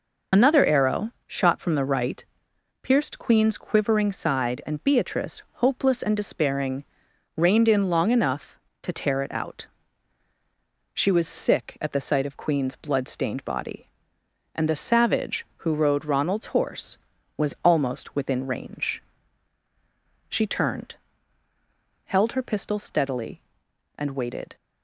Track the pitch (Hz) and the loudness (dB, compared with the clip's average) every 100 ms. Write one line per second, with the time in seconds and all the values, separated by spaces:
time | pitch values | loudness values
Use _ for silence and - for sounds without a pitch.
0 | _ _ _ 190 254 311 - 147 135 - | _ _ _ 4 6 6 4 4 2 0
1 | 226 _ _ - 175 - - 151 135 135 | -4 _ _ 0 2 2 -2 0 0 0
2 | 123 - - _ _ _ _ _ - 269 | -2 -6 -16 _ _ _ _ _ 2 2
3 | - - - 220 220 - - 214 208 214 | 2 -8 2 4 4 -2 0 0 2 0
4 | 208 190 160 135 120 123 - 151 - 277 | 0 0 0 0 0 -4 -4 -2 0 0
5 | - 120 - - _ - 262 254 262 247 | 0 -4 -6 -10 _ 0 0 2 0 0
6 | 208 208 208 - 143 139 135 131 - _ | -2 -2 -4 -2 0 0 -2 -4 -8 _
7 | _ _ _ - 170 220 226 208 190 170 | _ _ _ 0 2 4 4 4 2 2
8 | 190 247 151 139 - _ _ _ - - | 2 2 2 -2 -8 _ _ _ -8 -4
9 | 147 135 139 - - - - _ _ _ | -2 -2 -2 -6 -6 -10 -20 _ _ _
10 | _ _ _ _ _ _ _ _ _ - | _ _ _ _ _ _ _ _ _ -2
11 | - 175 165 - - 147 - - 151 143 | 2 2 2 0 2 2 0 -8 -4 -4
12 | - 139 135 - - 143 131 - 147 135 | 0 0 0 -4 -2 0 0 -4 -2 -2
13 | 131 - 123 131 - 64 - - _ _ | -2 -4 -4 -4 -4 -6 -6 -10 _ _
14 | _ _ _ _ _ - 156 151 - 233 | _ _ _ _ _ -4 -2 0 2 2
15 | 233 151 57 - - _ 165 151 151 143 | 4 0 -2 -8 -10 _ -2 2 2 2
16 | 147 139 156 214 - 220 123 - - - | 0 0 0 -2 -2 -2 -2 -6 -10 -12
17 | _ _ _ - 147 - 175 165 131 135 | _ _ _ -2 -2 2 2 2 0 -4
18 | - - 135 127 135 123 - - - - | -6 -6 -2 -4 -2 -6 -8 -8 -8 -8
19 | _ _ _ _ _ _ _ _ _ _ | _ _ _ _ _ _ _ _ _ _
20 | _ _ _ - 110 - 143 - - - | _ _ _ -4 -2 0 -2 -2 -12 -20
21 | _ _ _ _ _ _ _ _ _ _ | _ _ _ _ _ _ _ _ _ _
22 | _ 190 226 262 - 208 - 208 - 156 | _ 0 2 -2 -4 -6 -4 -6 -2 -2
23 | 139 127 113 - _ _ _ _ _ - | -2 -4 -6 -12 _ _ _ _ _ -8
24 | 143 135 123 - - - _ _ | -6 -4 -4 -6 -10 -16 _ _